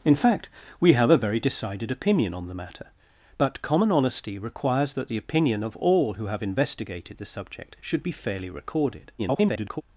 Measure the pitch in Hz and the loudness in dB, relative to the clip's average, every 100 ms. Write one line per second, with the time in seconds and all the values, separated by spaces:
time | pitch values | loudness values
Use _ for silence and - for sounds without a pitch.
0 | 160 143 240 208 - - - - 175 123 | 4 4 4 2 -4 -20 -20 2 6 6
1 | 120 - 104 113 135 - 104 98 110 131 | 6 4 4 0 0 -2 -6 -6 -6 -4
2 | 202 202 98 87 87 90 90 - - _ | 0 2 0 -4 -8 -10 -12 -14 -20 _
3 | _ _ _ - 135 - - 156 214 165 | _ _ _ -2 -2 -2 0 2 4 4
4 | 127 - - 98 110 - - 127 143 - | 2 -2 -8 -8 -10 -4 -2 0 -2 -4
5 | 123 110 - 160 151 104 110 - 175 185 | -6 -6 -2 2 2 0 -4 -2 2 2
6 | 123 101 107 104 101 95 143 - 107 87 | 2 -4 -6 -4 -2 -2 -2 -4 -8 -10
7 | - - 104 - 95 - - - - 156 | -12 -14 -12 -10 -12 -14 -18 -16 -6 -4
8 | 180 - 117 98 92 76 - 156 139 90 | -4 -6 -6 -6 -8 -10 -4 0 0 -2
9 | - - 98 131 202 107 104 - _ | -18 -6 -2 2 2 0 -4 -8 _